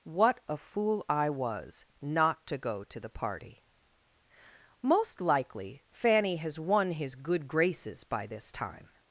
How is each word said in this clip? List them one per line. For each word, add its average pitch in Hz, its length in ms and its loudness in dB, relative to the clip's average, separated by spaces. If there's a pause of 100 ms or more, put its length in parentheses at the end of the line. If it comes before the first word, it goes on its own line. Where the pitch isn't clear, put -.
What 190 440 2
a 151 100 -4
fool 208 520 -2
I 147 200 2
was 113 560 -4 (160)
not 156 460 2
to 147 100 -4
go 107 260 -4
to - 160 -12
the 110 100 -10
party. - 540 -8 (1160)
Most 359 400 4
likely 127 720 0
Fanny 208 460 4
has 156 200 -4
won 185 340 2
his 151 240 -4
good 147 320 -2
graces 156 560 0
by 107 220 -4
this 110 260 -6
time. - 400 -10 (180)